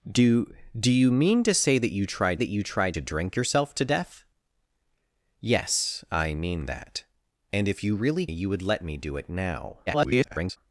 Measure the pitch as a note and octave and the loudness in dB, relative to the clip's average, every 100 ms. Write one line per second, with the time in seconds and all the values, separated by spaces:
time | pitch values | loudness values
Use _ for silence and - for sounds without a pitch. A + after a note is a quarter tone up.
0 | - A2 A#2+ A#2 - - - A2+ A#2+ B2+ | 0 4 6 6 2 -8 -12 -2 2 4
1 | B2+ B2+ E3 A#3+ A#3 F#3 - C3 A2+ G2+ | 6 6 4 4 4 2 4 4 2 0
2 | G2 - F#2 F2 A#2 G#2 F#2+ - F#2+ E2 | -4 0 0 2 -2 -2 -2 -2 -2 -2
3 | C2 D#2 F#2 - B2 C#3+ C#3+ - C3 D#3 | -4 -4 -2 -2 0 0 0 -4 -2 -2
4 | F3 - _ _ _ _ _ _ _ _ | -2 -14 _ _ _ _ _ _ _ _
5 | _ _ _ _ A2 A#2 - - - - | _ _ _ _ 0 0 0 -4 -4 -8
6 | - E2 D#2+ D2+ F2 E2+ C2+ B1 - - | -6 -2 -2 -2 -4 -4 -6 -10 -12 -16
7 | _ _ _ _ _ G2+ G2+ F#2+ G#2 G#2 | _ _ _ _ _ -2 -2 0 -2 0
8 | B2 D#3+ F3 E2 F#2+ G2 F#2+ G#2+ E2+ D2 | 0 0 -4 -4 -2 -2 -2 -2 -4 -6
9 | D2 C#2+ - F2+ F#2 C2+ - - - D3 | -6 -8 -6 -6 -4 -6 -10 -8 -4 -2
10 | D3 B2 C#3 - F#2 - _ | 2 0 0 -4 -6 -8 _